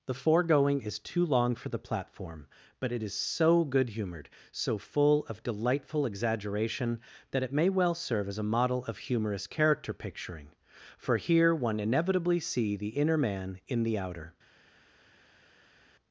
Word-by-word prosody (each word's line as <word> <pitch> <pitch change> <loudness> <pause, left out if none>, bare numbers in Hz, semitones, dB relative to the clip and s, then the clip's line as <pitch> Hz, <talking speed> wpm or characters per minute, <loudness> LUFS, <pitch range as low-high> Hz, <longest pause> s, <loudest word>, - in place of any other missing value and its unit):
The 130 - -2
foregoing 145 -1 +4
is 105 -2 -5
too 175 +11 0
long 125 -5 +2
for - - -9
the - - -3
platform, 80 -3 -7 0.3
but 130 -2 -2
it 120 -2 -3
is 105 - -5
so 170 +1 +4
good 135 -4 +1
humored, 95 -8 -7 0.2
so 110 - -1
full 145 - +3
of 110 0 -9
delightful 130 +6 -1
exaggeration, 110 +1 -2 0.3
that 135 -1 0
it 130 +1 -5
may 160 +6 +4
well 185 -2 +3
serve 120 -12 -2
as 100 +1 -6
a 105 - -3
model 125 +3 +1
of 115 -4 -6
humorous 110 -6 -2
character 155 -1 +1
picturing, 80 -4 -10 0.5
for - - +1
here 165 0 +4
one 120 -9 -1
inevitably 175 - +2
see 115 -9 -1
the 105 +1 -5
inner 150 +7 +2
man 95 -8 -2
in 120 -3 0
the 115 -1 0
outer. 85 -4 -7
120 Hz, 155 wpm, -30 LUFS, 105-150 Hz, 0.5 s, foregoing